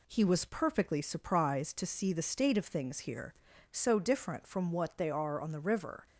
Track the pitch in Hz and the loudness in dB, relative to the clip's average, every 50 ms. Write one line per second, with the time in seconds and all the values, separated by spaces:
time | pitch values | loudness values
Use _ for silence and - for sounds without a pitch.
0 | _ _ - 233 208 175 180 165 - - - - 320 320 - - 190 - 160 147 | _ _ 2 4 6 6 6 4 2 -6 -2 0 0 2 2 2 0 2 0 -2
1 | 151 - - 165 - - 190 170 160 143 139 135 151 - - - 190 175 - - | -2 -4 -8 -8 -2 2 2 4 4 4 2 0 -2 -4 -4 -6 -6 -6 -4 -2
2 | 202 190 175 160 160 - - - 262 285 247 208 - - - 160 131 127 127 - | 0 0 0 0 -2 -4 0 2 2 2 2 2 0 -2 -4 -4 -4 -4 -6 -8
3 | - - 113 117 - - - - _ - - - - _ - - - 247 226 208 | -8 -8 -8 -8 -10 -12 -14 -18 _ -20 -20 -20 -20 _ -8 -2 2 4 2 4
4 | 170 233 269 - - - - - - - - 190 180 175 170 175 170 - - - | 4 2 0 0 0 -8 -8 -8 -10 -6 -4 -2 -2 0 0 -2 -2 -4 -2 -2
5 | 180 156 139 151 151 151 147 147 - 160 156 151 147 190 226 214 170 120 - - | -2 0 0 -2 -2 -2 -2 -4 -4 -4 -6 -4 0 0 0 0 -2 -8 -12 -12
6 | - _ _ | -16 _ _